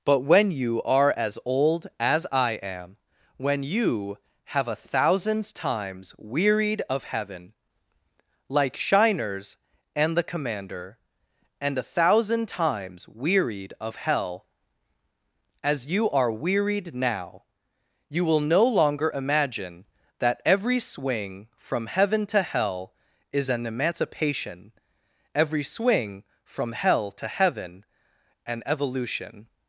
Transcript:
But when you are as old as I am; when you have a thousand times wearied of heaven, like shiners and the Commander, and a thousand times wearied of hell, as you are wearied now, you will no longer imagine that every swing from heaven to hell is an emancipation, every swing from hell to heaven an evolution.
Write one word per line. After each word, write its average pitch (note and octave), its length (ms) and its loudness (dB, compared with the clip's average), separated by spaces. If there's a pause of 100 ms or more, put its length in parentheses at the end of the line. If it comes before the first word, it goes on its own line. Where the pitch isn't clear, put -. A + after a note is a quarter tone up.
But C#3 180 4
when F#3 300 4
you B2 300 0
are C3+ 300 4
as A2 340 -2
old D3+ 420 2 (120)
as C#3+ 320 2
I B2+ 220 2
am; F#2+ 440 -8 (400)
when C#3 240 0
you C3+ 560 0 (280)
have C3+ 220 0
a A2+ 80 -4
thousand F#3+ 800 0
times G2 640 -4
wearied G#3 720 0
of C3+ 140 0
heaven, F#2+ 500 -6 (960)
like C#3 260 2
shiners C#3+ 840 2 (380)
and D#3+ 220 2
the E3+ 60 2
Commander, G2+ 760 -6 (600)
and C#3+ 180 -2
a B2+ 120 -4
thousand G#3+ 580 2
times G2+ 600 -2
wearied A#2+ 720 0
of A2+ 180 -6
hell, G2+ 500 -2 (1160)
as C#3+ 220 0
you F#3+ 240 0
are B2+ 220 2
wearied F#3 640 -2
now, G2 480 -4 (680)
you E3+ 160 0
will D#3 160 4
no E3 260 4
longer D#3 460 2
imagine C3 720 -2 (320)
that A#2+ 260 0
every G3+ 360 2
swing A2 760 -2
from A#2 300 -4
heaven G3+ 400 2
to G3+ 160 2
hell G2+ 500 -2 (400)
is C3+ 200 0
an A#2+ 160 -2
emancipation, A#2+ 1080 -4 (640)
every D3+ 280 0
swing B2 600 0 (200)
from A#2+ 280 -6
hell A#2 400 0
to - 160 -8
heaven G#2 560 -2 (640)
an A#2 200 -6
evolution. B2+ 840 -4 (180)